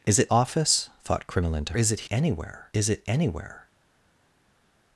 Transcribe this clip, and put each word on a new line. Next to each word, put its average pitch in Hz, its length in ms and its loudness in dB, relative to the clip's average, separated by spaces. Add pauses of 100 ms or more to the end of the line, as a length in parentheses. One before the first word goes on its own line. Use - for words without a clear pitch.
"'Is 107 160 4
it 117 100 2
office?' 123 600 2 (140)
thought - 240 -2
Crinoline 80 380 0
to 85 100 -8
is 110 160 2
it - 180 -6
anywhere? 123 540 -2 (100)
Is 107 140 2
it 101 180 -2
anywhere?' 131 540 -2 (1400)